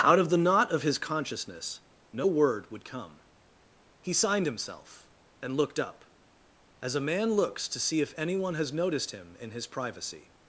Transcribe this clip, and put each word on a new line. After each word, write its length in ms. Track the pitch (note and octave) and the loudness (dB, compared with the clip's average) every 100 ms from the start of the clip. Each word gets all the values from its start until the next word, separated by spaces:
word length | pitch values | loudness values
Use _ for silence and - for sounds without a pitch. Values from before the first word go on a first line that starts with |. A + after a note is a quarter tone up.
Out 140 | C3 F3+ | 8 6
of 140 | E3+ | 6
the 60 | E3+ | 4
knot 340 | E3+ D4 - | 6 4 4
of 100 | D#3 | 2
his 160 | D3+ C3+ | 2 0
consciousness 840 | - D#3 C#3+ A2 - E2+ - - _ _ _ | -2 -2 -2 -6 -8 -10 -12 -12 _ _ _
no 160 | A2 F#3+ | 0 2
word 460 | D3+ C#3+ G#2+ - | 4 4 2 -6
would 140 | G#2+ - | -14 -12
come. 340 | B2+ F2+ D2+ _ _ _ _ _ _ _ _ | -12 -12 -16 _ _ _ _ _ _ _ _
He 120 | - | -2
signed 320 | E3+ G#3 G3+ D#3+ | 0 2 2 0
himself, 640 | A2 - E2 - - - _ _ _ | -2 -8 -12 -16 -20 -20 _ _ _
and 160 | B2+ C3+ | -4 0
looked 200 | C#3+ - | 0 0
up, 280 | A2 - - _ _ _ _ _ _ _ | -4 -8 -20 _ _ _ _ _ _ _
as 140 | B2+ C#3 | -4 -2
a 60 | |
man 320 | C#3+ F3+ A3+ | 0 0 2
looks 340 | G#3 D#3 - - | 2 2 -2 -8
to 140 | - | -4
see 180 | - D#3+ | -2 0
if 140 | C#3+ - | 0 -2
anyone 380 | D#3+ F#3+ F#3+ | -2 -2 -2
has 180 | D#3+ C#3+ | -2 -2
noticed 400 | D3+ F3+ D3 - | 0 0 -2 -4
him 240 | G2+ E2+ F2 | -10 -16 -14
in 100 | A#2 | -12
his 160 | A#2 - | -10 -8
privacy. 640 | - B2 F2+ - D#2 - _ | -6 -6 -8 -12 -12 -18 _